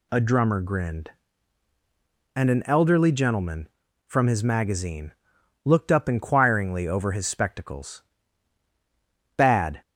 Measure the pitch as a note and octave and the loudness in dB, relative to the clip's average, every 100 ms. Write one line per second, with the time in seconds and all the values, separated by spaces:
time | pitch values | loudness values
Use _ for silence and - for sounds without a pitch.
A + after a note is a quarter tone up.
0 | _ B2 A2+ B2 A2+ G2+ F#2 F#2+ E2+ D#2+ | _ -2 2 2 2 0 -2 -4 -4 -8
1 | D#2+ _ _ _ _ _ _ _ _ _ | -12 _ _ _ _ _ _ _ _ _
2 | _ _ _ C3 C3 B2 - D3 E3 E3+ | _ _ _ -2 0 0 2 2 4 4
3 | E3 C3 B2+ A2 F2 D#2+ D#2 _ _ _ | 2 2 0 0 -4 -6 -12 _ _ _
4 | _ C3 B2 A2+ A#2 A2+ G#2 F#2 F2+ D#2 | _ 0 2 2 0 -2 -2 -4 -6 -8
5 | D2+ _ _ _ _ _ C#3 D#3+ - D#3 | -12 _ _ _ _ _ 0 0 2 0
6 | - A#2+ - C#3 B2+ A2 F#2+ F2+ E2+ F#2+ | 2 -4 0 2 4 2 -2 -4 -2 -2
7 | G2 G2 - - G2+ - - C#2 C#2 - | -2 -4 -6 -4 -6 -6 -12 -14 -14 -18
8 | _ _ _ _ _ _ _ _ _ _ | _ _ _ _ _ _ _ _ _ _
9 | _ _ _ - C3+ A2 E2 D2 _ | _ _ _ 2 4 4 0 -8 _